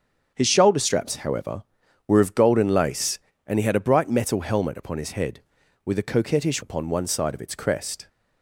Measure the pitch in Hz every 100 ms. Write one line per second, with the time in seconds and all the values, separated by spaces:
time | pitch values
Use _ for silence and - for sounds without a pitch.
0 | _ _ _ - 127 - 196 170 - 92
1 | - - - 62 52 - - _ _ _
2 | - 104 95 - 113 113 101 98 80 64
3 | - - _ _ - 107 110 101 110 139
4 | - 117 117 107 85 107 85 - - 78
5 | 76 - 73 - _ _ _ _ - 101
6 | - 120 113 156 156 135 - 82 80 85
7 | 90 - 78 69 - - - 78 - -
8 | - _ _ _